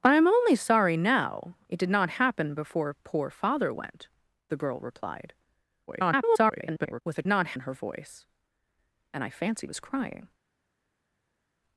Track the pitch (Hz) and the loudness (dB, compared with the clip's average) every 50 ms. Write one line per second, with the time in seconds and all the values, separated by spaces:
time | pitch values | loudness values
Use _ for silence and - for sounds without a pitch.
0 | - 254 294 311 320 349 427 494 480 453 294 - - - 226 220 202 175 165 160 | 6 8 8 8 8 6 6 6 6 4 4 2 4 2 4 4 4 2 2 2
1 | 170 214 262 220 135 - 50 50 - 175 - _ _ _ - 170 185 180 196 208 | 2 2 2 2 0 -2 -4 -8 -12 -14 -18 _ _ _ -4 -4 -2 0 2 2
2 | 185 170 - - 254 247 - - 156 147 143 147 151 - - 170 151 143 143 _ | 2 0 0 0 0 0 2 -2 -4 -4 -4 -8 -8 -4 -4 -2 -2 -2 -6 _
3 | _ - - 156 139 143 - - - 208 277 294 220 143 117 - - - _ - | _ -4 -4 -2 -2 -4 -6 -4 -2 -2 0 0 -2 -2 -2 -6 -10 -12 _ -20
4 | - _ _ _ _ _ _ _ _ _ 156 143 151 139 123 - - 123 _ - | -20 _ _ _ _ _ _ _ _ _ -6 -4 -4 -6 -6 -6 -10 -12 _ -10
5 | - 90 69 - - - _ _ _ _ _ _ _ _ _ _ _ - - - | -10 -10 -8 -10 -14 -20 _ _ _ _ _ _ _ _ _ _ _ -14 -10 -4
6 | 185 175 208 277 415 466 453 - 220 220 - - - - 160 - 151 - - 120 | -2 0 0 2 4 4 4 6 4 2 2 -2 -6 -6 -4 -4 -6 -6 -6 -8
7 | _ 170 151 - 151 190 208 196 175 - - 131 123 131 135 - - 98 - - | _ -6 -6 -4 -2 0 0 0 0 -2 -4 -8 -8 -8 -10 -8 -8 -8 -8 -10
8 | 156 - - - _ _ _ _ _ _ _ _ _ _ _ _ _ _ _ _ | -14 -16 -20 -20 _ _ _ _ _ _ _ _ _ _ _ _ _ _ _ _
9 | _ _ - 143 123 110 - - 165 202 226 - - - - - - - - 269 | _ _ -8 -8 -8 -8 -6 -4 -4 -4 -2 -4 -6 -10 -12 -14 -10 -8 -6 -6
10 | 233 - - 50 - - _ _ _ _ _ _ _ _ _ _ _ _ _ _ | -6 -6 -8 -12 -16 -20 _ _ _ _ _ _ _ _ _ _ _ _ _ _
11 | _ _ _ _ _ _ _ _ _ _ _ _ _ _ _ | _ _ _ _ _ _ _ _ _ _ _ _ _ _ _